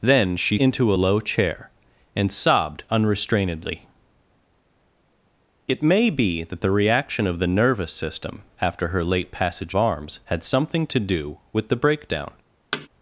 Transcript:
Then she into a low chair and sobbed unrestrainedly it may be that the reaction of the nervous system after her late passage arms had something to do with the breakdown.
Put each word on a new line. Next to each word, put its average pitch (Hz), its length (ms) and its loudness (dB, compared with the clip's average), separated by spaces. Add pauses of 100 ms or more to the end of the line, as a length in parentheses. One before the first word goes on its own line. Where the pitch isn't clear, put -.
Then 110 340 4
she - 220 -2
into 127 380 2
a 95 80 4
low 98 220 4
chair - 500 -2 (440)
and 101 160 0
sobbed 87 600 0
unrestrainedly 98 960 -2 (1800)
it 131 140 -4
may 196 300 4
be 95 320 0
that 85 180 -10
the 98 80 2
reaction 104 580 0
of 87 120 -2
the 90 80 2
nervous 101 440 2
system - 520 -6 (180)
after 87 280 -2
her 87 140 0
late 90 280 -2
passage 90 440 -4
arms 87 500 -2
had 85 180 -2
something 156 440 0
to - 120 0
do 82 380 -2 (160)
with 110 160 -2
the 123 60 2
breakdown. 127 580 -2 (680)